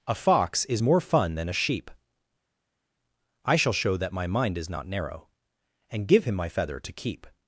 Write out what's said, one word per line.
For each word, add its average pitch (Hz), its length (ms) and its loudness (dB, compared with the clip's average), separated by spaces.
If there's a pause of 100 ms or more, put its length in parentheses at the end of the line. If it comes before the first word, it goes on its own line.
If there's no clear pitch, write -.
A 113 80 0
fox 135 500 2
is 113 180 0
more 151 200 4
fun 92 340 0
than 82 140 -4
a 87 40 -4
sheep! - 380 -4 (1500)
I 143 120 4
shall 147 160 2
show 95 240 0
that 90 160 -4
my 90 140 -2
mind 98 320 0
is 82 120 -8
not 73 160 -8
narrow 87 420 -8 (640)
And 104 160 -6
give 202 180 6
him 113 100 -2
my 87 140 -2
feather 76 320 -4
to - 140 -14
keep." - 340 -8 (200)